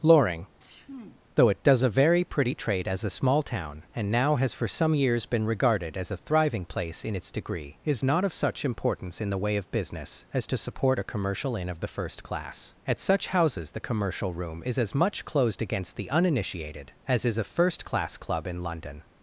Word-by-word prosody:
Loring, 120 - +6 0.9
though 125 -7 +7
it 100 - -2
does 130 -3 +6
a 130 - +5
very 165 - +5
pretty 135 -6 0
trade 95 -5 -1
as 95 +2 -1
a 105 - -1
small 135 +9 +3
town, 80 - -7
and 105 -4 -3
now 130 +7 +3
has 130 0 +1
for - - -3
some 160 -2 +3
years 120 -5 +2
been 110 -3 0
regarded 105 -6 +1
as 90 -2 -3
a 95 - -3
thriving 155 - +1
place 85 -1 -4
in 110 - -3
its 95 - -4
degree, 75 0 -7
is 140 -5 0
not 145 +8 +3
of 195 -4 0
such - - 0
importance 100 -7 -2
in 105 -3 -3
the 95 - -1
way 105 +1 0
of 100 -3 -5
business - - -4
as - - +1
to - - -1
support 130 -1 +1
a - - -5
commercial 105 +4 -2
inn 90 -2 -4
of 85 - -10
the - - -3
first - - -6
class. - - -7
At - - 0
such 195 +1 +4
houses 155 - +1
the - - -8
commercial 100 -5 -2
room 85 -2 -7
is 125 0 -1
as 115 -5 +1
much 170 +9 +1
closed 120 -7 +1
against 95 -3 -3
the - - -6
uninitiated 90 - 0
as 125 -2 +2
is 115 -2 +1
a - - +1
first 175 - +1
class 105 - -2
club 80 0 -4
in 90 0 -5
London. 80 -3 -8
110 Hz, 210 wpm, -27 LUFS, 90-135 Hz, 0.9 s, though